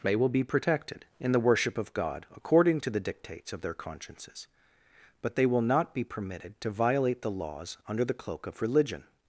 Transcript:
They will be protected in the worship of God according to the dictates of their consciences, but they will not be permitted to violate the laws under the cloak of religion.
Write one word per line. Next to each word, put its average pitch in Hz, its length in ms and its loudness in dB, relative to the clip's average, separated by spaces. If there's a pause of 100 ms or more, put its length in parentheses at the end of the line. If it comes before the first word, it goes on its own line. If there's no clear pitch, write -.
They 98 120 4
will 127 140 2
be 131 140 2
protected - 640 -2 (140)
in 127 120 0
the 123 80 4
worship 117 380 4
of 110 160 -6
God 78 320 -4 (100)
according 165 460 4
to - 80 -6
the 104 100 -2
dictates - 540 -10
of 85 80 -10
their 85 120 -4
consciences, - 720 -14 (760)
but 117 140 -4
they 131 100 4
will 123 160 2
not 135 320 0
be 123 100 -4
permitted 95 580 -10
to 113 100 -4
violate 123 520 2
the 113 80 -2
laws 80 480 -8 (100)
under 110 160 0
the 127 100 0
cloak - 320 -8
of - 160 -8
religion. 117 420 2 (240)